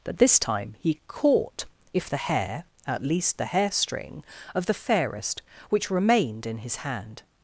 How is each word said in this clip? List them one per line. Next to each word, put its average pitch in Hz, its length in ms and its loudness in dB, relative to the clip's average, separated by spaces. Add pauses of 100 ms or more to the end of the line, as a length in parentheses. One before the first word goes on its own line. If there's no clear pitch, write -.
But - 160 -6
this 254 200 8
time 107 380 -2
he 160 300 0
caught, - 580 2 (280)
if - 160 -2
the 147 80 0
hair, 120 480 -2 (220)
at 127 160 -2
least 160 360 0
the 117 80 -2
hair 196 260 2
string, - 520 -4 (300)
of 180 120 -2
the 208 80 0
fairest, - 680 -2 (280)
which 208 200 2
remained 185 560 2
in 113 120 -4
his 117 180 -6
hand. 113 460 -8 (220)